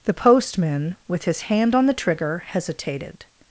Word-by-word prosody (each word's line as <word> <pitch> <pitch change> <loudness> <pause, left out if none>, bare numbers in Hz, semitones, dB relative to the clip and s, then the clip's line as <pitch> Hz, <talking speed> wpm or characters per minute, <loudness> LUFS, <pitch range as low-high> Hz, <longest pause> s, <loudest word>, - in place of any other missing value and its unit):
The 210 - +1
postman, 180 - +2
with 180 -1 -4
his 170 -2 -1
hand 230 +3 +2
on 260 +1 +5
the 275 - +4
trigger, 165 - -3
hesitated. 160 -6 -7
180 Hz, 155 wpm, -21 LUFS, 160-230 Hz, -, on